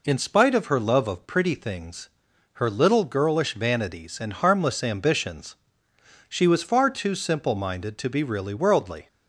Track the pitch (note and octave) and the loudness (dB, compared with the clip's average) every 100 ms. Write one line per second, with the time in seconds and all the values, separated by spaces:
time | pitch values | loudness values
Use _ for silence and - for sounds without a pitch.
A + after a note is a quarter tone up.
0 | - C3+ - G3+ C4+ A#3+ - C3+ G#2+ C3 | 0 -2 2 4 4 2 0 0 4 2
1 | G#2+ F2+ - F3+ F3+ C#3 A2+ F2+ E2 - | 2 -6 -2 0 0 -2 -6 -8 -10 -16
2 | - _ _ _ _ - A#2+ G2+ F3 A#3 | -20 _ _ _ _ -2 -2 4 4 4
3 | D#3 C3+ D#3 D#3 D#3+ G2+ A#2 A#2+ G2+ F2 | 2 0 2 0 -2 -2 0 0 -2 -8
4 | D#2+ - A2 G2 F3 G3 D3+ - B2 G2+ | -14 -10 -8 0 2 4 0 -2 -4 0
5 | C#3+ D3+ F#2 D#2 - - _ _ _ _ | 0 0 -4 -10 -16 -20 _ _ _ _
6 | _ - _ - F3 E3+ - A#3+ C4+ C4 | _ -20 _ 2 4 4 2 2 2 0
7 | G3+ F#3 - D#3 C#3 G#2 F#2+ F#2 G#2 G#2+ | -4 -4 -4 -2 -2 -2 -4 -4 -8 -6
8 | B2+ C#3 C#3+ G#2 G2 G#2 F#3+ F#3 F#2 D#2+ | -4 -2 -2 -4 -4 -2 2 2 0 -14
9 | - _ | -14 _